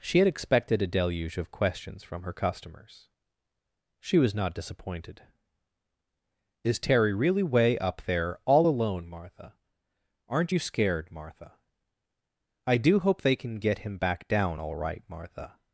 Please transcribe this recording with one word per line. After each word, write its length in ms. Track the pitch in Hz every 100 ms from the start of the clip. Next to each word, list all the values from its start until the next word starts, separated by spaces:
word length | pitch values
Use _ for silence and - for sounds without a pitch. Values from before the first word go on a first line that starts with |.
She 140 | - 175
had 100 | 196
expected 540 | - - 123 - 107
a 60 | 95
deluge 500 | 92 90 85 82 -
of 140 | 82
questions 520 | - 98 - - 80
from 200 | - 90
her 100 | 90
customers. 720 | - 90 - 82 76 - - _ _ _ _ _ _ _ _ _ _
She 180 | - 185
was 160 | 123
not 220 | 101 92
disappointed. 680 | 87 - - - 85 - - - _ _ _ _ _ _ _ _ _ _ _ _ _
"Is 160 | 113 113
Terry 340 | - 127 107
really 300 | 101 147 190
way 340 | 180 123 117 123
up 240 | 92 -
there 380 | - 87 85 -
all 220 | - 143
alone, 420 | 170 131 110 92 85
Martha?" 480 | 85 87 _ 92 _ _ _ _ _ _ _ _
"Aren't 260 | 135 170
you 80 | 180
scared, 520 | - - 101 82 80
Martha?" 440 | 78 78 - - _ _ _ _ _ _ _ _ _ _ _ -
"I 100 | 123
do 220 | 127 202
hope 240 | 196 185
they 120 | 135
can 240 | 135 123 110
get 200 | 107 101
him 180 | 107 98
back 320 | 92 90 -
down 320 | 104 95 78
all 160 | 78
right, 280 | 78 80 82 -
Martha." 520 | 82 - - 73 _ _